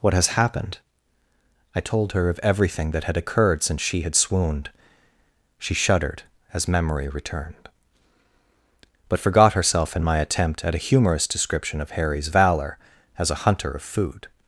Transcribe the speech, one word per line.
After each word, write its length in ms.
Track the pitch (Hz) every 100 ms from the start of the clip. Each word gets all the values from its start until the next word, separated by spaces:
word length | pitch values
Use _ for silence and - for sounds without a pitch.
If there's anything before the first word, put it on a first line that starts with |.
What 140 | 104
has 220 | 90 - -
happened?" 420 | 117 - - - _ _ _ _ _ _ _ _ _
I 40 | 90
told 340 | - 113 104
her 140 | 101 87
of 120 | 85
everything 460 | 107 98 92 - 78
that 120 | 80
had 140 | - 87
occurred 460 | - - 107 78
since 180 | - 76
she 180 | - 90
had 140 | 80
swooned; 560 | - - 95 85 73 71 _ _ _ _ _ _ _ _ _
she 160 | -
shuddered 480 | 92 - 92 73 - - _ _
as 160 | 87 -
memory 400 | 87 80 73 69
returned, 640 | 71 - 78 80 - - _ _ _ _ _ _ _ _ _ _ _ _ _ _
but 100 | 92
forgot 340 | 101 98 107
herself 420 | - 87 85 78
in 80 | -
my 140 | 82 80
attempt 480 | 76 - 85 78
at 80 | 85
a 160 | 82 -
humorous 380 | 135 104 78 -
description 520 | - - 78 - 78
of 120 | 76
Harry's 380 | - 78 73 73
valor 520 | 95 95 80 73 - _ _ _ -
as 100 | 90
a 140 | 73
hunter 300 | - 95 69
of 100 | 71
food. 460 | - - 90 - - _